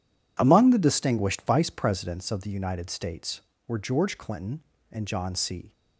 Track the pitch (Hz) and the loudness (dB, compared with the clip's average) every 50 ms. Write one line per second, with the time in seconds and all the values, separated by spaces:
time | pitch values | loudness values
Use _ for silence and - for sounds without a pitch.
0 | _ _ _ _ _ _ _ - 120 131 165 202 247 262 247 226 165 143 - - | _ _ _ _ _ _ _ 2 6 8 8 8 8 8 6 6 4 2 2 2
1 | - 139 120 110 98 95 - - _ - 117 143 170 - - - - 117 101 92 | 0 0 0 0 0 -2 -2 -2 _ 2 2 2 2 0 -4 -2 0 0 0 0
2 | 107 90 87 90 - - 113 95 - 104 101 98 95 92 92 85 85 87 - - | -4 -8 -8 -8 -6 -8 -8 -6 -6 -8 -6 -4 -4 -4 -4 -6 -8 -10 -10 -8
3 | - 90 85 - - - - - _ _ _ _ _ - 117 107 98 - 127 139 | -8 -8 -8 -8 -10 -12 -12 -12 _ _ _ _ _ -6 -6 -6 -4 -2 0 0
4 | 185 135 - - - - 107 78 90 101 135 160 _ _ _ _ _ _ - 113 | 0 -2 -4 -10 -10 -10 -10 -8 -8 -8 -8 -10 _ _ _ _ _ _ -8 -8
5 | 107 98 110 95 90 92 92 - - - 95 87 - - _ _ _ _ _ | -6 -4 -4 -4 -4 -4 -4 -6 -6 -6 -8 -10 -12 -16 _ _ _ _ _